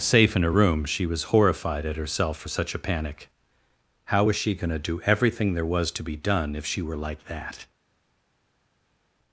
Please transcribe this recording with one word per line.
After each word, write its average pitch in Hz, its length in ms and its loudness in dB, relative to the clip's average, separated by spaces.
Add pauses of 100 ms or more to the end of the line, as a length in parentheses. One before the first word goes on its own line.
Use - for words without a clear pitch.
Safe 110 340 6
in 95 60 4
her 82 100 2
room 82 360 4
she - 200 -4
was 82 300 -2
horrified 82 500 2
at 76 120 -4
herself 78 400 -2
for - 120 -12
such - 280 -6
a 80 40 -6
panic. 78 520 -6 (760)
How 104 200 4
was 104 120 4
she 101 220 -2
going 87 160 -2
to 78 60 -2
do 82 280 -4
everything 104 480 2
there 82 180 -2
was 87 200 0
to - 100 -8
be 78 140 -6
done 78 400 -2
if 76 100 -8
she - 160 -4
were 80 140 -6
like 76 300 -8
that? - 400 -10 (1700)